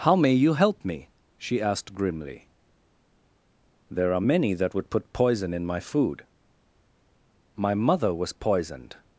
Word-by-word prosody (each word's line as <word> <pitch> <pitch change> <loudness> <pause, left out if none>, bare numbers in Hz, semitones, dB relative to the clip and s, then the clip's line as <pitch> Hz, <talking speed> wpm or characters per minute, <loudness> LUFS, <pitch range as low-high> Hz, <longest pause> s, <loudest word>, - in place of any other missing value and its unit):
'How 165 +3 +6
may 145 -8 +5
you 145 +5 +5
help 200 +5 +3
me?' 80 -8 -7 0.3
she 125 - -3
asked 100 -1 -2
grimly. 85 -8 -6 1.4
'There 90 0 0
are 90 +4 0
many 150 - +3
that 90 0 -2
would 95 - -4
put - - -3
poison 115 -8 +1
in 85 0 -4
my 90 0 -4
food. 145 - -1 1.3
My 100 0 -1
mother 115 - +2
was 85 +1 -4
poisoned.' 65 -1 -3
100 Hz, 145 wpm, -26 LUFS, 90-130 Hz, 1.4 s, How